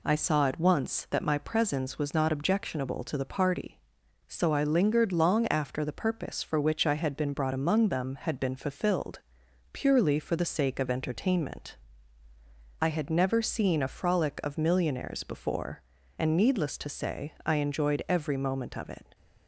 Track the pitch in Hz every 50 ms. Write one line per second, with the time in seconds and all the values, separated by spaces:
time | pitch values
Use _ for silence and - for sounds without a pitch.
0 | - - 151 151 - - 160 147 143 131 139 165 165 185 180 147 131 - - -
1 | - _ - 139 - 160 147 147 - - - 220 226 - 147 131 131 131 - -
2 | 147 147 - 160 156 156 151 143 - - 190 196 - - - 151 139 123 - -
3 | - - - 135 135 - - - 185 185 180 - - - - _ _ _ _ _
4 | _ _ _ _ _ _ - - 175 160 151 147 147 147 156 170 196 214 220 233
5 | 226 196 185 165 160 175 202 226 233 - - 156 143 - - - 151 151 - -
6 | - 220 226 - - - - - - - - 151 143 156 156 - - 160 147 147
7 | - 143 139 - 151 143 139 - 135 131 135 131 135 151 202 226 226 196 143 131
8 | 123 131 135 - - 160 143 131 139 127 131 - - 147 - - - 214 196 147
9 | - - - - _ _ - - - _ _ - _ _ - - - 269 269 262
10 | 196 151 143 151 - - 175 156 175 - - - 143 135 131 - 135 - 127 131
11 | - - 120 - - 185 185 180 151 - - - - - - - - - - -
12 | - - - - - - - - - - - - - - - - 160 160 151 156
13 | 143 - 160 170 180 190 226 226 220 - - - 208 190 165 151 135 135 - -
14 | - 175 180 180 160 147 - - - 147 143 - 156 165 180 185 175 156 131 127
15 | - - - - - - - - - - - - - - 156 - _ _ _ _
16 | _ _ _ - 165 156 156 170 208 254 254 220 156 143 - - - 143 - -
17 | - 98 69 - 139 156 - - - - 156 151 147 143 143 - 147 147 147 143
18 | - - 180 170 147 - 139 135 139 135 135 135 127 - - - - - - -
19 | - _ - _ _ _ _ _ _